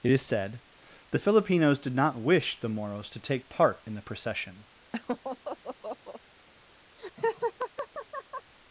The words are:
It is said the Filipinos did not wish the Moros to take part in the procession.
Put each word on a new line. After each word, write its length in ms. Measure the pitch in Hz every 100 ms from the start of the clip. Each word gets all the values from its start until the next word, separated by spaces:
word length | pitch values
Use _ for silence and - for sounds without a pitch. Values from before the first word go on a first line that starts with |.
It 80 | 120
is 120 | 135
said 400 | - 110 98 120 - - - - -
the 80 | -
Filipinos 580 | - 214 202 175 151 139
did 160 | 139
not 280 | 127 151 127
wish 400 | 117 123 - -
the 80 | 117
Moros 400 | 107 104 101 101
to 100 | 107
take 300 | - 135 -
part 320 | - 156 95
in 100 | -
the 60 | 104
procession. 640 | - 107 117 101 - 92 104 - - 226 - 240 269 254 294 - 240 - 214 - - - - - - - - - - - 392 - 453 - 466 - 494 - 523 587 453 571 - 554 - - -